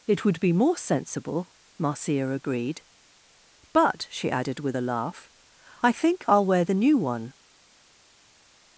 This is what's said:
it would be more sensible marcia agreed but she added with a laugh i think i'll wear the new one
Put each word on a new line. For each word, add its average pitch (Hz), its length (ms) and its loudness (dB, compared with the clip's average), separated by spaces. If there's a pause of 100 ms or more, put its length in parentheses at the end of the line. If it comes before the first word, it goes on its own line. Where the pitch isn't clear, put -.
it 208 180 0
would 196 140 2
be 175 140 2
more 277 240 4
sensible - 760 -4 (240)
marcia 143 540 -2
agreed 135 500 -4 (920)
but - 380 2
she - 220 -4
added 131 280 -4
with 131 180 -4
a 127 60 -2
laugh 123 500 -6 (520)
i 240 100 2
think 349 340 0
i'll 208 180 6
wear 180 200 2
the 196 100 0
new 262 220 4
one 120 360 -4 (1500)